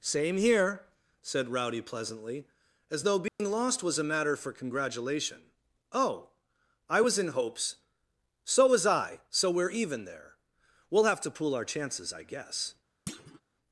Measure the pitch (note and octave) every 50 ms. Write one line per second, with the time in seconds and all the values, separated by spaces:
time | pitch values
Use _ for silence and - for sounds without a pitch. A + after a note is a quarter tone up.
0 | - - - D3 D3+ E3 F#3 F#3+ G#3 A#3+ A#3 G#3 F#3 F#3+ G3+ F#3+ - _ _ _
1 | _ _ _ _ _ - - C#3 B2+ A#2+ B2 B2+ B2 A#2+ A#2 A#2 A2+ - - A2+
2 | A2 A2 A2+ A2+ G#2+ A2+ B2 D3 C#3 _ _ _ _ _ _ _ _ _ D3+ D3
3 | E3 G3+ G3+ F#3+ E3 G#3+ _ - G#3 G3 G#3 A3+ A#3+ B3+ - - F3+ F3 C#3+ D3+
4 | D3+ D3+ D#3 D#3 D3+ D3 D3 - - C#3 A#2+ - C3+ B2+ A#2+ C#3 C#3 B2+ A#2+ A#2+
5 | A#2+ C3 D3 D3+ - - - - - _ _ _ _ _ _ _ _ _ - B3+
6 | C4+ F#3+ A2+ E2 - _ _ _ _ _ _ _ _ _ _ _ _ - D#3 G3+
7 | A#3 B3 G3 G3 F#3+ E3 B2+ C3 A#2+ A2+ - - - - - _ _ _ _ _
8 | _ _ _ _ _ _ _ _ _ - - B3 C4+ C4 B3+ G#3 D#3+ E3 F3+ D3
9 | G2 F2 E2+ - _ _ - - - F#3 F3 F3 F3 - G3 A#3 A3+ E3 C#3 A2+
10 | G2+ F2+ E2 D2+ - - - _ _ _ _ _ _ _ _ _ _ _ E3+ G#3
11 | A3 A3 F#3+ - - D#3 - - D#3 D3 C3+ A#2+ G#2+ - - D#3 D3 C3+ - -
12 | - - - E2 - - - C#3 A#2+ - - - - - - _ _ _ _ _
13 | _ - - - - - - - _ _ _ _ _ _